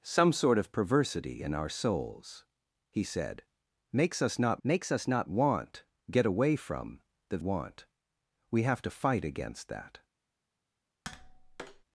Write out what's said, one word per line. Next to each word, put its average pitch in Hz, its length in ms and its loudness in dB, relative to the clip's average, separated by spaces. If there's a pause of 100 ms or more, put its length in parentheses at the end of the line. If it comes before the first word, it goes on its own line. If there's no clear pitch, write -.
"Some 175 300 6
sort 123 240 6
of 101 140 0
perversity 101 720 0
in 73 100 -2
our 76 160 -2
souls," - 760 -4 (440)
he 104 140 -2
said, 71 400 -6 (480)
"makes 156 300 0
us 127 180 0
not 120 240 2
makes 170 280 0
us 127 180 -2
not 127 200 0
want, 107 560 0 (260)
get 120 160 4
away 131 300 2
from, 62 440 -8 (300)
the 95 80 -2
want. 92 480 -6 (640)
We 113 120 4
have 123 200 0
to - 80 -4
fight 123 340 -2
against 65 440 -8
that." - 320 -12 (2000)